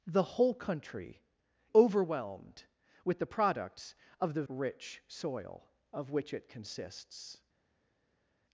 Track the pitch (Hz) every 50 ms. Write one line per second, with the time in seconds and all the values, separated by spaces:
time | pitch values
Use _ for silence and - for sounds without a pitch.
0 | _ 185 160 196 180 - - - 247 254 233 247 - - 175 147 - - - 107
1 | 90 117 - - _ _ _ _ _ _ _ _ _ _ - 214 233 233 190 208
2 | 185 165 160 135 113 101 98 92 - - - - - _ _ _ _ _ _ -
3 | _ 180 170 175 170 - - - 208 196 165 120 92 95 - - - - - _
4 | - - - _ 190 165 143 156 143 - 131 131 139 123 - - - - - -
5 | _ _ - - - 156 131 113 92 95 50 - - _ _ _ _ _ - 160
6 | 143 131 143 147 - - 139 117 - - - 123 107 - - - 98 87 - -
7 | - _ - - - - - - _ _ _ _ _ _ _ _ _ _ _ _
8 | _ _ _ _ _ _ _ _ _ _